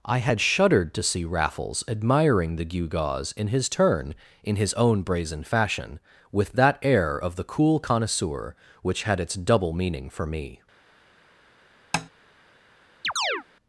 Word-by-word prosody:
I 120 Hz, -, +1 dB
had 120 Hz, -3 st, +1 dB
shuddered 190 Hz, -, +4 dB
to -, -, -3 dB
see 90 Hz, -2 st, +1 dB
Raffles 80 Hz, -3 st, -2 dB
admiring 115 Hz, -, +2 dB
the 85 Hz, +1 st, -5 dB
gewgaws 80 Hz, -5 st, -4 dB
in 105 Hz, -1 st, -4 dB
his 130 Hz, +1 st, +1 dB
turn, 190 Hz, -1 st, +2 dB, 0.3 s
in 105 Hz, -, -2 dB
his 100 Hz, -2 st, +1 dB
own 115 Hz, -4 st, +3 dB
brazen 85 Hz, -4 st, -4 dB
fashion, 110 Hz, +2 st, -1 dB, 0.3 s
with 100 Hz, 0 st, -1 dB
that 135 Hz, +2 st, +5 dB
air 120 Hz, -, +3 dB
of 90 Hz, -1 st, -5 dB
the 95 Hz, -, -6 dB
cool 155 Hz, -, +2 dB
connoisseur 115 Hz, -5 st, -1 dB, 0.3 s
which 90 Hz, +1 st, -2 dB
had 100 Hz, -3 st, 0 dB
its 85 Hz, -, -4 dB
double 90 Hz, -2 st, +2 dB
meaning 85 Hz, -7 st, -4 dB
for -, -, -7 dB
me. 75 Hz, -3 st, -9 dB
95 Hz, 135 wpm, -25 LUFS, 85-120 Hz, 0.3 s, that